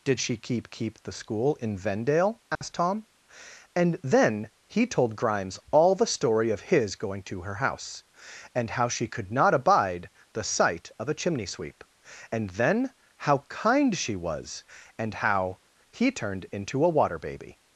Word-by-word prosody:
"Did 135 -4 +1
she 125 0 0
keep 115 +1 -6
keep 110 -2 -7
the 105 - -10
school 115 +8 -1
in 110 -4 -5
Vendale?" 145 - +1
asked 155 - -5
Tom. 195 +5 -1 0.7
And 175 -1 +3
then 110 -5 +3 0.2
he 230 +4 +1
told 120 - +1
Grimes 100 -2 -2
all 165 +5 +7
the 225 +3 +2
story 110 +1 +2
of - - -4
his 95 -3 +3
going 95 0 -7
to 95 -3 -9
her 100 +1 -7
house, - - -3 0.5
and 120 -2 -1
how 120 -2 +1
she 120 0 -2
could 95 -1 -9
not 155 +11 +5
abide 90 - +4 0.2
the - - -5
sight - - +1
of - - -8
a - - 0
chimney - - -2
sweep, - - -9 0.5
and 110 -3 -3
then 225 - +1 0.2
how 140 -3 +2
kind 250 +1 +3
she 120 -9 -2
was, 85 -2 -7 0.3
and 110 -1 -4
how 95 -1 0 0.3
he 250 +4 +2
turned 100 - -6
into 100 +8 -3
a 175 - +7
water 150 -5 +2
baby. 70 - -12
115 Hz, 170 wpm, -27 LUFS, 100-165 Hz, 0.7 s, all